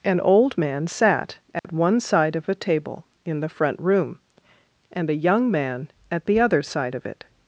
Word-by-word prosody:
An 190 -3 +2
old 215 +8 +5
man 150 -1 -2
sat 200 +3 +1
at 170 0 -8
one 170 +8 +3
side 160 -8 +1
of 160 - -7
a 195 - 0
table 165 -3 -3 0.2
in 155 -4 -4
the 155 - -3
front 150 -3 -2
room, 190 0 +1 0.7
and 170 -3 -3
a 155 +2 -3
young 225 +7 +3
man 135 -2 -3 0.2
at 170 -1 -4
the 205 +2 +3
other 235 -11 +3
side 135 -4 -4
of 125 - -8
it. - - -11
170 Hz, 195 wpm, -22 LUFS, 155-195 Hz, 0.7 s, old